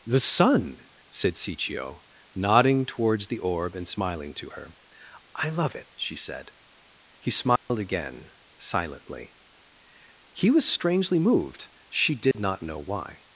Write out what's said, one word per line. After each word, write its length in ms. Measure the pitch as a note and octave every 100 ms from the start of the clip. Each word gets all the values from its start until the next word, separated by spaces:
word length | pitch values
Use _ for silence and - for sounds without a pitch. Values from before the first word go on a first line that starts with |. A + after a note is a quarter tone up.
"The 140 | - C3
sun!" 680 | - - G3+ C4+ E2 C2 - - -
said 240 | - G2
Ciccio, 680 | E2 - E2+ - C#2 C2 D#2 - - -
nodding 540 | F#2 G2 A2+ B2+ C3+ B2+
towards 400 | - A2+ A2 G2+
the 100 | A2+
orb 380 | F2+ F2 F2
and 120 | F2+ F2
smiling 460 | - F#2 E2+ D2
to 140 | C#2 C#2+
her. 220 | - C#2+ - - - - - -
"I 140 | - D3+
love 260 | D#3+ D#3
it," 140 | - -
she 200 | - -
said. 380 | D#2+ - C2 C2+ - - - - - - -
He 100 | -
smiled 480 | - B2+ B2 - A#2
again, 540 | F#2+ F#2 C#2+ B1+ D2+ - - -
silently. 760 | - F#2+ E2+ C2 - B1+ A#1+ - - - - - - - - - -
He 160 | - G3
was 160 | D4+
strangely 540 | - - F3 F#3 F#3 F3
moved: 480 | F#3 F3 C#2 - - - -
she 280 | - -
did 240 | C3 C3 G#2+
not 240 | G2+ F#2+
know 160 | D#2+ D#2
why. 460 | D2 G2 - - -